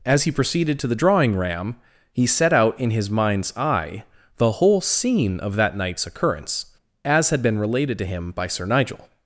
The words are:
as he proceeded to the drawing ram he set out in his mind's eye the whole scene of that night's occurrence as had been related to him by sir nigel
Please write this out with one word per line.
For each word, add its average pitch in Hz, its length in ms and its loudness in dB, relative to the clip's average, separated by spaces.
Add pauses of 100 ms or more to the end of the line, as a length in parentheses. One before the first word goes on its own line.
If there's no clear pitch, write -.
as 156 180 2
he 170 80 0
proceeded 151 480 0
to - 80 -4
the 117 80 0
drawing 151 400 2
ram 90 420 -4 (340)
he 123 140 2
set 160 280 2
out 113 260 4
in 120 120 0
his 107 180 0
mind's 104 460 0
eye 110 480 -4 (340)
the 117 160 2
whole 190 280 4
scene 160 580 0
of 101 160 -6
that 104 220 0
night's 92 300 -4
occurrence - 680 -4 (280)
as 151 240 2
had 147 120 0
been 110 180 2
related 120 400 -2
to 98 60 -2
him 87 260 -6
by 90 160 -6
sir 90 180 -8
nigel 123 420 -2 (180)